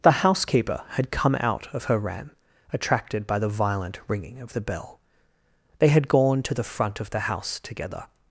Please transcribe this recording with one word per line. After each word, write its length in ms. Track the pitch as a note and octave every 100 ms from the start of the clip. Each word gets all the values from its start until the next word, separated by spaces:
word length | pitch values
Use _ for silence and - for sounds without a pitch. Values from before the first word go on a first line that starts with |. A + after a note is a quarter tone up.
The 80 | E3+
housekeeper 720 | - F#3+ F#3 - C3 G#2+ - -
had 200 | - C3
come 240 | - C3+
out 320 | C3+ A#2+ - -
of 120 | C3
her 140 | - A2
ram, 320 | G#2 F2+ C#3+ _ _ _ _
attracted 540 | - - B2+ - G#2+ G#2
by 100 | G#2
the 120 | G#2+
violent 500 | G#2 G#2 G2 F2+ - -
ringing 320 | G#2 E2 B2+
of 140 | A#2+
the 80 | A#2
bell. 380 | G#2 E2 - - _ _ _ _ _ _ _ _
They 120 | D#3
had 180 | D#3 C#3
gone 340 | C#3 C3+ C3+
to 100 | -
the 100 | B2
front 360 | A#2 - G#2+ G2+
of 120 | G#2
the 100 | A2
house 380 | - F2+ - -
together. 460 | - - D2 - - _ _